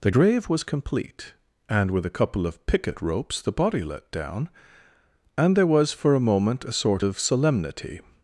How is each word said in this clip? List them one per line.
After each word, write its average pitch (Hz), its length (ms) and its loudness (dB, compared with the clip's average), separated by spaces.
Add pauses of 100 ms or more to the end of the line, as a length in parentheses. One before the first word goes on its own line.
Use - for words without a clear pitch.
The 104 100 2
grave 190 400 4
was 160 140 -2
complete, - 720 -8 (340)
and 101 220 2
with 92 160 0
a 87 40 -4
couple 101 360 0
of - 220 -8
picket - 340 -2
ropes 82 400 -4
the - 100 -2
body 160 300 -2
let 73 300 -10
down, 85 360 -6 (880)
and 175 200 4
there 196 100 4
was 151 260 4
for 147 220 2
a 135 60 4
moment 110 440 2
a 110 80 -10
sort 101 300 0
of 98 180 0
solemnity. 127 840 -2 (220)